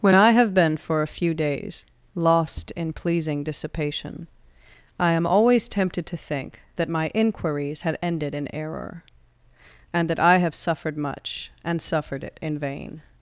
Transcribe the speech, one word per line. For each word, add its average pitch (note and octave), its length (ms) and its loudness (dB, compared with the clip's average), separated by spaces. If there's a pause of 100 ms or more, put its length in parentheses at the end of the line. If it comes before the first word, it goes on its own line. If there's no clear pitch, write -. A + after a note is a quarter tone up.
When G3 140 6
I G#3 180 8
have A3+ 220 4
been D#3+ 240 4
for D#3 240 -2
a D#3 60 0
few E3+ 260 -2
days D3+ 500 -4 (320)
lost E3 560 2
in D#3+ 220 -6
pleasing D#3 500 -2
dissipation, D3+ 840 -6 (720)
I F3 140 4
am E3 140 2
always A3+ 420 4
tempted F#3 380 -2
to - 100 -6
think - 460 -8 (160)
that E3 100 -2
my D#3+ 260 -2
inquiries D#3 680 -2
had D#3+ 200 -2
ended D3+ 360 -2
in D3 180 -4
error, D#3 500 -8 (880)
and E3+ 160 2
that D#3+ 120 -2
I F3+ 180 6
have F3 160 2
suffered D#3 440 -2
much, - 540 -8 (120)
and E3+ 180 -2
suffered D3 420 -4
it - 200 -12
in D3+ 160 -4
vain." D3 420 -8 (200)